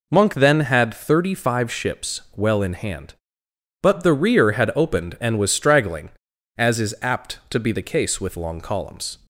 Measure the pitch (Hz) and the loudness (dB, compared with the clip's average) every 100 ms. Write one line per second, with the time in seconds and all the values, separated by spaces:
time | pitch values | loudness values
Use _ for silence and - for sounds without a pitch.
0 | _ 170 214 135 139 151 135 127 117 - | _ 2 2 4 4 4 2 2 2 -2
1 | - 151 185 185 127 123 117 - 95 - | 0 0 0 -4 -2 -2 -2 -4 -6 -6
2 | - - - - 107 104 98 90 110 78 | -10 -10 -12 -2 0 2 0 -4 -8 -8
3 | 73 - _ _ _ _ _ _ 180 196 | -14 -20 _ _ _ _ _ _ 0 2
4 | 175 139 202 240 107 104 107 143 160 87 | 2 2 4 4 4 4 0 0 0 -2
5 | 85 - 120 110 98 - 147 147 101 78 | -4 -6 -2 0 0 0 4 4 2 -8
6 | - _ _ _ _ - 120 113 104 - | -12 _ _ _ _ 0 0 2 -2 -4
7 | 123 120 - - _ 127 117 98 - 160 | -4 -4 -6 -16 _ -2 -2 -4 -2 -2
8 | 104 - 95 90 82 82 - 101 - - | -2 -2 -6 -6 -8 -8 -6 -6 -6 -10
9 | - - | -12 -12